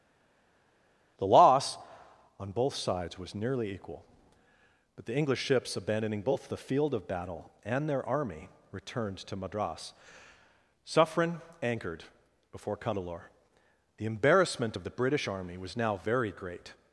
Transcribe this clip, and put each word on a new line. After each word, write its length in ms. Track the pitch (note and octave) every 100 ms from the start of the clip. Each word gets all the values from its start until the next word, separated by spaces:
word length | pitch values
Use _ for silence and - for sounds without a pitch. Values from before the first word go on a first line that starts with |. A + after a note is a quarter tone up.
| _ _ _ _ _ _ _ _ _ _ _ _
The 100 | G2
loss 500 | C3 E3+ C3 - - - - - - _ -
on 120 | G2
both 240 | F#2+ C3
sides 420 | - - F#2 F2 -
was 160 | F2+
nearly 400 | G#2 A2+ C3+ G#2+
equal; 320 | F#2+ - C#2+ - - - _ _ _ _ _ _
but 120 | - -
the 80 |
English 240 | B2+ D3+ A#2+
ships, 360 | - B2+ -
abandoning 460 | A2+ G#2 G#2+ A2 G#2
both 260 | G2+ C3+ -
the 100 | G#2
field 360 | - C3+ D3+
of 140 | A#2+ -
battle 440 | F2+ F2+ D#2+ - _
and 240 | G2+ B2+ D3+
their 160 | C#3
army, 440 | - C#3 C3 D2+ F#2 - _
returned 460 | G2 - - G#2+ F#2
to 160 | -
Madras. 580 | G2 F#2 G#2 F#2 D#2+ - - - - - - - _ _ _
Suffren 560 | - D#3+ D#3+ - E3+ E3+ - -
anchored 400 | A#2+ A2+ F#2+ D#2+ - _ _ _ _
before 260 | - - G#2
Cuddalore. 520 | A#2 G2+ F2 E2+ - _ _ _ _ _ _ _
The 80 |
embarrassment 720 | G#2+ A2 C3+ F#3+ F3 - A#2 G#2
of 80 |
the 60 | F2+
British 400 | - B2+ C#3+ -
army 280 | G2 F2+ F2+
was 200 | F#2 A#2+
now 200 | A2+ G2
very 360 | G2 B2+ A2
great. 420 | F2+ F#2 F2 - - _